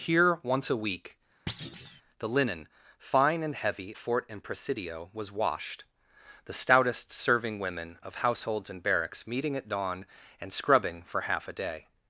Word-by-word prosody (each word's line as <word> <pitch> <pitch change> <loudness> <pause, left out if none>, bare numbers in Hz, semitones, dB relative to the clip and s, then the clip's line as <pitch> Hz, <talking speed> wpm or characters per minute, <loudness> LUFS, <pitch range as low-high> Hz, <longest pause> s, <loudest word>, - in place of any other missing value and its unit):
Here, 170 0 +6
once 130 +2 0
a 110 - 0
week, 100 -4 -5 1.0
the 110 - -4
linen, 115 - +1 0.3
fine 150 +5 +4
and 150 -2 -3
heavy, 100 -3 -3
Fort 120 +1 -1
and 105 -3 -12
Presidio 85 0 -5
was 110 -2 -8
washed, 100 - -3 0.6
the - - -10
stoutest 125 -1 +5
serving 115 -3 +2
women 85 -3 -5
of - - -12
households 110 -4 0
and 90 -3 -11
barracks - - +1
meeting 135 +4 -2
at 135 - -7
dawn 95 -2 -3 0.3
and - - -8
scrubbing 85 0 +4
for 90 - -3
half - - -2
a - - -8
day. - - -6
110 Hz, 155 wpm, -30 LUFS, 95-130 Hz, 1.0 s, Here